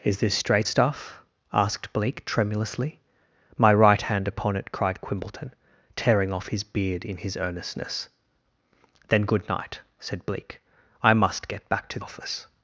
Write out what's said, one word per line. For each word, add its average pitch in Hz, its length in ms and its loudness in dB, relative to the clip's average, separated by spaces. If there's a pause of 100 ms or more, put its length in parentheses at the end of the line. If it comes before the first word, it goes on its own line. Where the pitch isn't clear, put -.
"Is 101 160 2
this 110 140 2
straight 107 340 2
stuff?" - 560 0 (320)
asked 101 400 0
Bleak 107 320 -4
tremulously. 107 760 -2 (560)
"My 110 160 8
right 104 280 6
hand 98 280 -2
upon 104 260 -4
it," - 160 -6
cried 92 300 -2
Quimbleton, 104 520 -8 (440)
tearing 98 360 2
off 90 160 -6
his 104 140 -4
beard 92 420 -4
in 95 120 -8
his 95 200 -6
earnestness. - 720 -6 (1000)
"Then 107 140 4
good 104 260 0
night!" - 320 -4 (180)
said - 260 -10
Bleak. - 360 -8 (420)
"I 110 120 8
must 104 340 2
get - 200 -10
back - 200 -4
to - 100 -10
office." - 480 -12 (160)